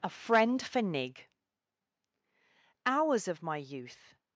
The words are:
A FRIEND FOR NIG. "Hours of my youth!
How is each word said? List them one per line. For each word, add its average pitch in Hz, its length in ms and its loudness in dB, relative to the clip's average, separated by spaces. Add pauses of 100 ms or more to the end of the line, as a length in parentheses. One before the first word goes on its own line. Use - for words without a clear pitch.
A 190 60 -4
FRIEND 226 540 2
FOR - 180 -2
NIG. 139 460 -4 (1600)
"Hours 277 400 2
of 165 160 -6
my 156 140 -4
youth! 135 580 -12 (200)